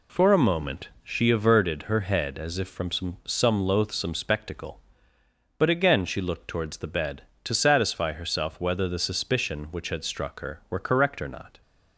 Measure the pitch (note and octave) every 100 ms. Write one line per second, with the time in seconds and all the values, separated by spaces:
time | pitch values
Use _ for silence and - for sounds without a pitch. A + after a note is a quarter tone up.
0 | _ - F#3+ G3 A2+ E2 C#2+ D#2 - -
1 | - - A#2 A#2 A2 A2+ F2+ D#2 - A2
2 | F#2+ F#2+ C#2+ C#2 E2 F2 F#2 - F#2 -
3 | F#2 F2+ - - A#2+ G#2+ F#2+ G2+ G#2+ -
4 | F2+ D#2+ - G#2+ - F2 D#2+ - _ _
5 | _ _ _ _ _ _ D#3 E3+ F3+ B2
6 | F2+ G2+ F2+ E2+ - E2+ D#2+ - D#2+ E2+
7 | D2+ C#2+ - _ - A#2 D3 C#3+ G#2 -
8 | E2 D#2 E2+ - D#2 - F2 F2+ F#2 F2
9 | - F#2 - B2 - D2 D2+ E2+ - E2
10 | - - C#2+ - C#2+ D2+ _ F#2 - C3
11 | C#3 - C#2+ B1+ - - _ _ _